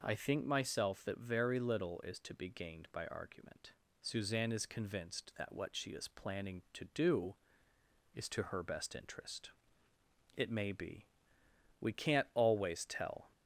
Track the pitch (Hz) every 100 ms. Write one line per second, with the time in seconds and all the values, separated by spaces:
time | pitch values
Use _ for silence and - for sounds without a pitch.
0 | - 107 - 147 - 139 127 - 101 98
1 | - - 120 117 120 127 120 110 90 85
2 | 87 90 - - 90 - 85 82 80 85
3 | 82 - - - - - - - _ _
4 | - 117 101 113 113 113 - - 104 101
5 | 85 - - - - - - - - -
6 | - - 104 98 98 92 - - 92 -
7 | 170 127 87 - _ _ _ _ _ _
8 | _ - - - 98 95 85 80 - -
9 | - - - - - - _ _ _ _
10 | _ _ _ - 117 110 101 92 85 82
11 | - _ _ _ _ _ - _ 117 -
12 | - 147 - - 113 107 95 82 - -
13 | 85 - - _